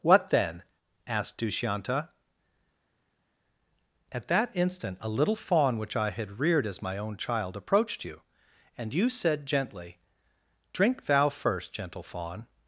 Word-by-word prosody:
What - - +7
then?" - - +2 0.4
asked - - -1
Dushyanta." 105 -2 -1 2.0
At 125 -3 -6
that 215 +8 +3
instant 180 - -1
a 110 0 -3
little 155 +11 +3
fawn 150 - +3
which 110 +2 -5
I 110 -2 +2
had 105 +1 -7
reared 155 -4 +4
as 100 -4 -5
my 95 +1 -4
own 105 0 -5
child 110 -3 -2
approached 205 - +1
you, - - -11 0.5
and 110 -2 -6
you 190 - +3
said 165 - 0
gently, 95 - -3 0.7
Drink 230 +7 +2
thou 145 0 +5
first, 145 0 -2
gentle - - -7
fawn.' 90 +6 -8
120 Hz, 135 wpm, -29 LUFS, 105-165 Hz, 2.0 s, What